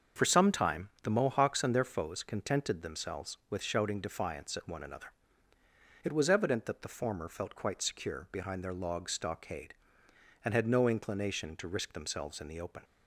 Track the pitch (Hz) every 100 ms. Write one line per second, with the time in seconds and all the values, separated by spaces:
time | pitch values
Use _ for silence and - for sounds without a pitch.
0 | _ - - 175 196 190 85 78 98 _
1 | 110 110 135 135 139 - 131 120 131 -
2 | 80 87 - 107 - 139 - 90 80 78
3 | - 80 - - _ 101 - 113 104 101
4 | 95 - 92 76 - - - 80 71 69
5 | - _ _ _ _ _ _ _ - -
6 | - 151 143 202 180 120 - - - -
7 | 117 95 82 - 98 - 107 92 - -
8 | 107 71 92 95 95 92 92 92 87 87
9 | 90 - 85 82 - 76 - - _ _
10 | _ _ - _ 117 117 113 123 123 113
11 | - 101 101 - 78 80 87 92 - 85
12 | 76 - 76 - 76 80 87 - - _